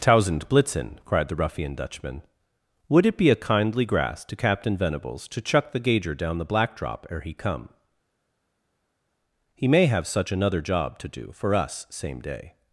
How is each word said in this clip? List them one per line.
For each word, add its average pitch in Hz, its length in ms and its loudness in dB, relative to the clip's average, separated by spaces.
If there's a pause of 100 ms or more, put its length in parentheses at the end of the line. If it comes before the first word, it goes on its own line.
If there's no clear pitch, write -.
'Tausend 98 480 4
Blitzen!' 131 560 2
cried 78 220 0
the 80 80 -4
ruffian 76 400 -4
Dutchman, 65 480 -10 (680)
'would 165 160 6
it 220 120 2
be 170 120 6
a 113 60 8
kindly 107 500 2
grass 73 400 -2
to - 100 -10
Captain 104 400 0
Venables 73 520 -4
to - 140 -8
chuck - 300 0
the 123 80 -4
gauger 110 360 0
down 82 240 -2
the 82 40 -4
Black 107 320 0
Drop 57 360 -8
ere 80 100 -6
he 78 140 -10
come? 73 340 -6 (1800)
He - 120 -4
may 165 200 6
have 101 200 2
such - 260 -2
another 95 280 0
job 78 380 -2
to - 100 -12
do - 240 -12
for 101 220 -2
us - 360 -4
same 67 300 -10
day. 69 340 -12 (180)